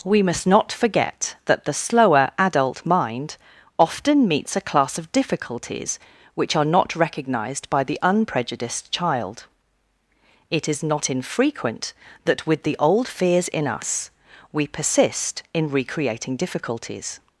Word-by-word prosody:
We 205 +2 +4
must 175 -2 0
not 205 +4 +5
forget 235 -3 0
that - - +2
the - - -2
slower 210 - +5
adult 150 -9 +1
mind 155 -5 0 0.4
often 270 - +4
meets 150 0 -1
a 195 - 0
class 140 -6 +1
of 165 -1 -10
difficulties 175 - -3 0.4
which - - 0
are 150 -1 +3
not 175 +4 +3
recognized 140 -5 -3
by 140 -2 +2
the - - -5
unprejudiced 125 - -1
child. - - -2 1.0
It 160 -2 -1
is 150 0 -2
not 150 -2 0
infrequent 140 - -2 0.3
that - - +1
with 160 -2 0
the 150 - -1
old 200 - +3
fears 180 -1 +1
in 155 -3 -2
us 120 - -3 0.4
we 150 -1 -1
persist 155 - +1
in 160 -3 -1
recreating 130 -2 -2
difficulties. 130 -7 -6
155 Hz, 135 wpm, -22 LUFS, 135-185 Hz, 1.0 s, not